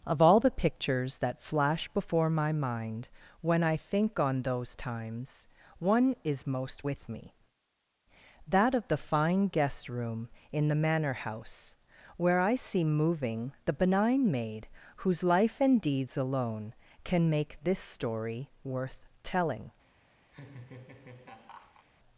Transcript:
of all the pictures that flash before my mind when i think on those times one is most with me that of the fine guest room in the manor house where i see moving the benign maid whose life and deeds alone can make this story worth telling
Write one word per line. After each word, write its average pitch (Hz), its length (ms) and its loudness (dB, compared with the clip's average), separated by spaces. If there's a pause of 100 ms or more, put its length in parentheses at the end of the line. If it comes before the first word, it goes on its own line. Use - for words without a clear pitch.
of 151 140 -2
all 170 200 10
the 240 120 4
pictures 131 680 0
that 127 220 -4
flash 151 460 0
before 165 420 0
my 156 220 0
mind 120 580 -4 (320)
when 170 200 2
i 160 160 2
think 208 420 -2
on 135 220 0
those 123 340 -4
times 117 720 -10 (300)
one 240 460 2
is 143 240 -4
most 131 400 -6
with 139 240 -6
me - 260 -14 (1120)
that 214 300 4
of 220 100 -2
the 156 100 0
fine 170 520 0
guest 147 400 -2
room 117 400 -6 (240)
in 151 160 2
the 151 80 2
manor 156 380 0
house - 600 -10 (420)
where 175 220 4
i 190 160 4
see 196 300 0
moving 151 680 0 (100)
the 160 80 0
benign 208 580 2
maid 113 380 -4 (300)
whose 185 260 0
life 180 360 4
and 269 200 6
deeds 135 360 -2
alone 120 580 -2 (280)
can 170 260 2
make 151 360 -2
this 185 160 0
story 113 680 -6 (120)
worth 131 460 -8 (160)
telling 156 480 -2 (2500)